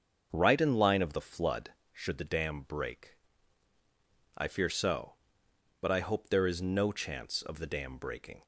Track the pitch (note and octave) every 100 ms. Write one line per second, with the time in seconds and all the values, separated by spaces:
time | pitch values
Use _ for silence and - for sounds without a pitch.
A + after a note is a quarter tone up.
0 | _ _ _ D#2+ F#2 D3 D#3 A#2 G2+ G2
1 | E2+ - - - D#2+ A1+ - - _ -
2 | - C#2+ D#2+ E2 D#2+ D2 C2+ D2+ B1+ A#1+
3 | - - _ _ _ _ _ _ _ _
4 | _ _ _ - D#2 - F2 - G2 C#2+
5 | - _ _ _ _ _ _ _ F2 F#2
6 | E2+ G#2+ - G2 F#2 F2 F#2 G2 G#2 G2+
7 | - C2+ A#1+ - - E2 D#2 C#2+ C2+ C2
8 | C2+ A#1 - -